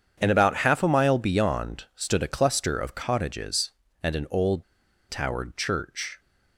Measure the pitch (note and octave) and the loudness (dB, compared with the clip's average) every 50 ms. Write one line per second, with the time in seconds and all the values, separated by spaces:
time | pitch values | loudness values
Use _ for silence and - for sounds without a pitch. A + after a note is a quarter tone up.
0 | _ _ _ _ G#2 G2+ G#2 G#2 G2 G2 - - - B2+ C#3+ - F#3 E3+ D3+ C3+ | _ _ _ _ 2 4 6 6 6 4 4 2 2 2 2 4 2 2 4 4
1 | C3+ C#3 C3+ B2 A2 G2+ F2+ G2+ G#2+ F2+ C2+ A#1+ A#1 A#1 A1+ - - _ _ - | 4 4 2 2 0 0 2 2 2 2 0 -2 -4 -8 -10 -14 -16 _ _ -12
2 | - - - F2 D#2 - - - C3+ C3+ - - - F2 C#2+ - - C2 - - | -2 0 0 0 0 -2 0 2 2 2 2 0 -2 -2 -2 -2 -4 -6 -8 -8
3 | - - B2 A#2 F#2 C2+ - A1+ G#1 G#1 G#1 - - - _ _ _ _ _ _ | -4 -2 -2 -2 -2 -4 -6 -8 -8 -6 -4 -4 -4 -6 _ _ _ _ _ _
4 | - E2+ D#2 D#2 D2 - - F#2+ F#2 F#2+ G2 F2 - _ _ _ _ _ _ _ | -4 -2 -2 -2 -4 -2 0 0 2 2 0 -2 -4 _ _ _ _ _ _ _
5 | _ _ - - C#2 C2 B1 B1 B1+ A#1+ - - - - G2+ D2+ - - _ - | _ _ -8 -4 -4 -4 -4 -4 -6 -8 -8 -8 -4 -2 -2 -4 -4 -8 _ -12
6 | - - - _ _ _ _ _ _ _ _ | -12 -12 -12 _ _ _ _ _ _ _ _